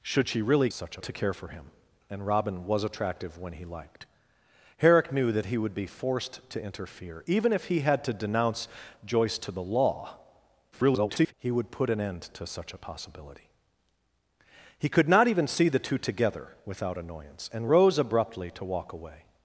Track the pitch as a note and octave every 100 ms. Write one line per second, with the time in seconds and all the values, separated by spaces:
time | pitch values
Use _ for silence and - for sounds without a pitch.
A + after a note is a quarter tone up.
0 | - - B2+ A#2 G#2+ D3 B2+ - E2+ -
1 | - - G2+ F#2 F2 D#2 C#2+ _ _ _
2 | _ G2 G2+ G#2 G#2 F#2 F2+ G#2 G#2 -
3 | G2 F2 F2+ E2+ F2+ D#2+ F2 E2 D2 -
4 | - _ _ _ _ _ _ _ D#3+ E3+
5 | - C3+ B2 G#2+ G2 A#2 G#2+ F#2+ F#2+ -
6 | B2+ B2+ - - - A2+ G#2 - F#2 -
7 | F2+ E2 D#3+ G3+ A3+ G3+ - E3+ C#3 C#3
8 | - G#2+ G#2 A2+ A#2 G#2 - - - -
9 | G#2 A#2 A2+ - - F#2 F2+ A#2 B2+ E2
10 | E2+ - - _ _ _ _ - C#3 B2
11 | G#2+ - D#3+ - B2 A#2+ A2+ - B2+ G#2+
12 | G#2 F2 - - G2+ - E2+ - - E2+
13 | - D#2+ D2 C#2 _ _ _ _ _ _
14 | _ _ _ _ _ - - _ D3 -
15 | D3+ F#3+ A#3+ F3+ C#3+ - E3+ C3+ - C3+
16 | - G2+ A2+ E2+ C2 - - F#2+ G2 F2
17 | E2+ D#2+ D2 D2+ - A2+ A2+ E3 F#3+ D3+
18 | B2 A2+ A2 - F2 - F#2 F#2 - E2
19 | D#2+ E2 _ _